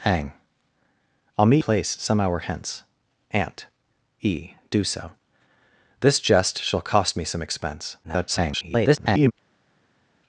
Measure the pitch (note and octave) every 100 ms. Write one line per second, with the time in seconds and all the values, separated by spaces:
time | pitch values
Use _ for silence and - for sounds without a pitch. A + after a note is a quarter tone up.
0 | G#2+ F2 C#2+ - _ _ _ _ _ _
1 | _ _ _ - G#2+ D3 - G#2+ E2 -
2 | - G#2+ F#2+ F2 - E2+ - - _ _
3 | _ _ _ G#2+ F2 - - _ _ _
4 | _ _ A2+ D#2 E2 - _ G#2+ F#2+ -
5 | F2 _ _ _ _ _ _ _ _ _
6 | C3+ C#3 - F#2+ F#2 - - F#2 - G#2
7 | F#2 - D#2+ E2+ D#2 - D2+ D2+ - -
8 | F2 E2+ F2 - E2 - - A#2+ A2 D3
9 | A#2 A2 C3+ - _ _ _ _ _ _
10 | _ _